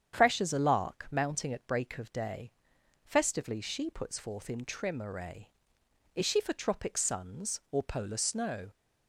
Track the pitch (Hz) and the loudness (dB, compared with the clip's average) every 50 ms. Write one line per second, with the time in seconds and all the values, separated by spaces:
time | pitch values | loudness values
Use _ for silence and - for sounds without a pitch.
0 | _ _ - - 233 240 - - 202 160 147 139 143 147 135 104 90 - - _ | _ _ 4 6 6 6 6 2 0 2 2 4 6 6 6 6 4 0 -6 _
1 | - - 147 139 139 143 147 - - 143 120 120 _ - 127 123 127 _ - - | -12 -2 0 0 2 2 -2 -4 -2 -4 -4 -6 _ 0 0 0 0 _ -6 -10
2 | 113 - - 120 113 107 101 104 120 - _ _ _ _ _ _ _ _ _ _ | -10 -6 -4 -4 -2 -2 -4 -6 -10 -14 _ _ _ _ _ _ _ _ _ _
3 | _ - - 285 311 - - 160 - - 110 110 104 - - - 294 320 _ - | _ 4 4 4 4 4 0 -2 -2 -2 -4 -4 -4 -4 -4 -2 -4 -4 _ -4
4 | - - - - - 113 104 101 - - 120 120 123 - - - - 196 170 127 | -6 -6 -6 -8 -6 -6 -6 -6 -4 -4 -6 -4 -4 -6 -6 -2 -2 -2 -2 -2
5 | 107 104 95 92 90 87 90 98 104 _ _ _ _ _ _ _ _ _ _ _ | -4 -4 -4 -6 -6 -8 -10 -12 -16 _ _ _ _ _ _ _ _ _ _ _
6 | _ _ _ - 180 - - 415 - - 311 - - - 196 - - - _ - | _ _ _ 0 0 4 2 2 2 2 -4 0 0 -2 -2 0 -4 -4 _ 0
7 | - - 120 92 92 90 98 143 196 - - - _ _ - 139 - - - 131 | 0 0 0 -2 -6 -8 -10 -6 -4 -4 -4 -6 _ _ 0 0 0 0 -4 -4
8 | 104 95 107 110 - - - 226 233 208 127 98 92 101 - _ _ _ _ _ | -2 -2 -2 0 0 0 0 0 -2 -2 -4 -6 -8 -12 -16 _ _ _ _ _
9 | _ | _